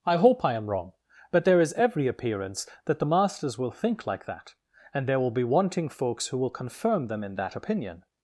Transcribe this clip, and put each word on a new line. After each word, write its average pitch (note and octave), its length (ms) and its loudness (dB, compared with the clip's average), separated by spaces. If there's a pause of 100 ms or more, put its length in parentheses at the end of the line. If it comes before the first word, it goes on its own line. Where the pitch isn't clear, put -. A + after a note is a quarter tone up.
I F3 120 2
hope A#3+ 260 6
I C3+ 100 2
am G#2+ 160 -4
wrong, F#2+ 240 -2 (380)
but F3 140 4
there F3+ 160 6
is D#3 120 2
every A3 340 2
appearance G2+ 600 -4 (180)
that D3+ 160 -2
the D3+ 60 0
masters D#3+ 520 0
will B2 140 -2
think - 340 -4
like G2 200 -6
that, - 280 -12 (400)
and C3+ 140 -2
there C3+ 120 2
will B2+ 120 0
be B2+ 120 0
wanting E3 460 0
folks - 380 -4
who C3 100 -4
will B2+ 120 0
confirm C3+ 580 -4
them G#2+ 160 -4
in G2 120 -8
that F#2+ 200 -4
opinion." A#2 480 -6 (200)